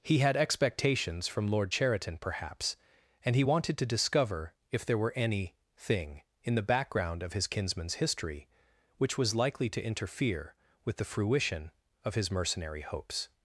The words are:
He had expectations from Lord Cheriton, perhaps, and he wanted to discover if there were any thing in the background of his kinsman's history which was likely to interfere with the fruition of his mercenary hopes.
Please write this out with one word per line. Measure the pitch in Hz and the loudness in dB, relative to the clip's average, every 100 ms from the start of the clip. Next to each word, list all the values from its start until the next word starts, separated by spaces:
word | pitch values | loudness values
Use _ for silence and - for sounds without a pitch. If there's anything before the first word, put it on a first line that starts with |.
He | - 156 | 4 4
had | 139 | 4
expectations | 139 151 - 131 - 139 131 - 85 87 | 4 0 2 2 2 0 2 -2 -4 -4
from | - 104 | -2 0
Lord | 107 98 | 2 0
Cheriton, | - 131 104 - 85 | 2 2 2 -2 -6
perhaps, | 87 - 78 - - - _ _ _ _ | -6 -6 -8 -6 -6 -6 _ _ _ _
and | 127 | 2
he | 123 | 4
wanted | 135 165 - 156 | 4 4 2 -2
to | 123 | 0
discover | 117 - 156 120 85 80 _ _ | 0 2 2 2 -2 -6 _ _
if | 123 | -4
there | - 113 | 0 0
were | 113 - | 0 0
any | 113 101 90 _ _ _ | 0 0 -2 _ _ _
thing | - 104 73 73 _ _ | 0 0 0 -12 _ _
in | - | 0
the | 117 | 0
background | 104 123 - - 87 85 | 2 0 2 0 0 -4
of | 87 | -4
his | 101 - | -2 -2
kinsman's | - 95 - 85 | -2 -2 -4 -6
history | - 156 - 85 73 - _ _ _ _ _ | -2 -2 -2 -6 -8 -14 _ _ _ _ _
which | 135 - | -2 2
was | 120 113 | 2 2
likely | 131 - 120 | 2 0 -2
to | - | -2
interfere | 113 107 95 - 131 82 73 _ _ _ - | -4 -4 -6 0 0 0 -6 _ _ _ -6
with | - | -4
the | |
fruition | 104 - 104 139 - 82 78 _ _ _ | -4 0 2 2 0 -4 -8 _ _ _
of | 113 | -4
his | 113 87 | -2 0
mercenary | 92 87 - 80 78 | 0 0 -2 -4 -8
hopes. | - 78 - - - _ | -6 -8 -6 -8 -8 _